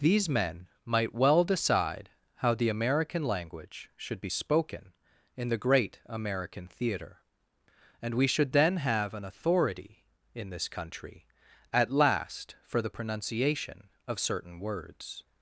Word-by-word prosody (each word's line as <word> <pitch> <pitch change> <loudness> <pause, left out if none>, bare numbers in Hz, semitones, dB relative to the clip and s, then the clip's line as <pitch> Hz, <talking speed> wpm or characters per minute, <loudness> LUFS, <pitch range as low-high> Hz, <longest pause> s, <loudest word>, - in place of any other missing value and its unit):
These 195 +6 +5
men 90 - -1 0.2
might 115 -1 +1
well 140 +8 +6
decide 185 0 +1 0.3
how 120 -1 +2
the 115 0 +1
American 145 +10 0
language 85 - -6
should - - -7
be - - -5
spoken 150 - -1 0.4
in 120 -1 -4
the 115 -1 +1
great 125 -2 +3
American 100 -5 -6
theatre, 105 +1 -5 0.8
and 120 0 -4
we 130 +3 +4
should 135 0 +2
then 160 +7 +5
have 110 - 0
an 105 -2 -8
authority 110 - -1 0.3
in 110 -5 -9
this 90 -2 -3
country 85 -2 -10 0.5
at - - +4
last - - +2
for 120 - -1
the 110 -1 -3
pronunciation 110 0 -3 0.2
of - - -4
certain 85 0 -2
words. 95 -5 -8
115 Hz, 135 wpm, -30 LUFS, 100-140 Hz, 0.8 s, well